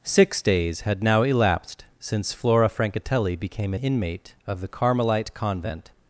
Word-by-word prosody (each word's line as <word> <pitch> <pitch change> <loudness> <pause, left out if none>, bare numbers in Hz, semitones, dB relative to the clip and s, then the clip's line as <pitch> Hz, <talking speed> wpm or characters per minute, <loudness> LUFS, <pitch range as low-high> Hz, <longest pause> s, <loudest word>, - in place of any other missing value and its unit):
Six 195 -1 +5
days 85 -5 +1
had 105 -1 -3
now 110 0 +5
elapsed 115 -8 +1
since 105 -3 -3
Flora 115 -2 +4
Francatelli 110 -1 -2
became 95 +2 -5
inmate 110 -8 -3
of 100 -2 -6
the 95 - -8
Carmelite 115 -2 0
Convent. 90 -7 -6
110 Hz, 140 wpm, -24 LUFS, 95-115 Hz, -, Six